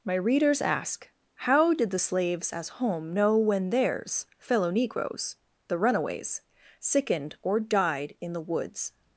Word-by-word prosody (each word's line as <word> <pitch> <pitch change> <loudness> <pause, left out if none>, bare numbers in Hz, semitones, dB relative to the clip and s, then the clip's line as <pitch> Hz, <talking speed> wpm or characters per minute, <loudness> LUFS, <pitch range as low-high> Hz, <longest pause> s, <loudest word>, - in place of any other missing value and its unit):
My 185 -5 -1
readers 280 +9 +3
ask, - - -1 0.3
how 305 +6 +5
did 235 -10 0
the 185 - -1
slaves 180 -1 0
as 170 -1 -6
home 170 -10 -3
know 205 +2 +4
when 205 -4 +2
theirs 255 +4 0
fellow 210 -9 +1
negroes, 230 +4 -2 0.3
the 175 - -1
runaways, 230 +8 0 0.4
sickened 165 - 0
or 205 +4 +1
died 175 -10 0
in 175 0 -7
the 170 -1 -5
woods. 165 +1 -4
195 Hz, 145 wpm, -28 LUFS, 175-245 Hz, 0.4 s, how